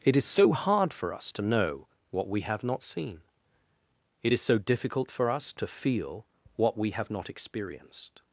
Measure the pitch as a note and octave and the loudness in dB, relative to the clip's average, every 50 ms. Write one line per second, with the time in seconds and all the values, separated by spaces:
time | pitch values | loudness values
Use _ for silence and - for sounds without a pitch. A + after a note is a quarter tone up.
0 | - C#3+ C3 C#3 - - - - G3+ G#3+ E3 - - F#3+ G#3 G#3 F#3+ D3+ - - | 4 6 4 4 4 6 6 8 8 8 6 2 2 2 4 4 2 0 -2 -6
1 | - F2 F2 - - - - - G2+ G#2 A#2 A2+ G2 D#2+ C#2+ C#2 - _ _ _ | -6 -6 -6 -8 -10 -10 -8 -4 0 2 2 2 2 2 0 -6 -12 _ _ _
2 | _ _ - F#2+ F#2+ G2 G2+ G#2+ E2+ G2 A2 G#2+ - B2 B2+ - - - - E3+ | _ _ -4 -4 -4 -2 -4 -4 -2 -4 -6 -4 -2 -4 -4 -4 -4 -6 -6 -6
3 | D#3 B2 F2+ D#2+ _ _ _ _ _ _ _ _ _ _ _ _ _ _ _ _ | -8 -8 -10 -14 _ _ _ _ _ _ _ _ _ _ _ _ _ _ _ _
4 | _ _ _ _ - A#2+ B2 A#2+ - - B2 G#2+ G2 - B2 A#2 - B2+ - C3+ | _ _ _ _ 0 2 2 2 4 2 2 2 4 0 0 0 0 -4 -4 -4
5 | B2+ - - - B2+ A#2 B2 D3 - - - - G#2+ - - - - C3+ B2+ G#2 | -4 -4 -4 -2 0 0 0 -2 -4 -8 -6 -8 -8 -8 -8 -4 -2 0 0 0
6 | D#2 C#2 D#2+ G#2+ - _ _ _ _ - _ - A2 A2+ - G#2+ G#2+ G#2+ - - | -2 -6 -8 -12 -14 _ _ _ _ -14 _ 2 2 2 2 0 -2 -2 -2 -4
7 | G#2+ - G#2+ G2 E2+ - - - - - - A2+ G2+ F2+ D2+ B1+ B1 - - - | -6 -4 -6 -8 -6 -8 -10 -10 -12 -8 -6 -8 -8 -6 -10 -14 -16 -18 -16 -16
8 | - - _ - _ _ | -16 -16 _ -20 _ _